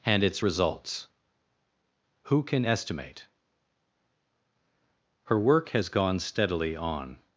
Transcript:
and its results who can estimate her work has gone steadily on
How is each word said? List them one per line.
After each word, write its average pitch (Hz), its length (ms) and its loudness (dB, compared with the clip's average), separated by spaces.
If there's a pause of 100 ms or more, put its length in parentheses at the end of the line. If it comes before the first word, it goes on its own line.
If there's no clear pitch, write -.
and 104 180 4
its 95 200 0
results 87 680 -2 (1160)
who 143 200 2
can 131 200 -2
estimate 110 640 -4 (2000)
her 110 140 2
work 147 320 4
has 101 180 0
gone 95 320 0
steadily 85 560 -2
on 73 420 -6 (180)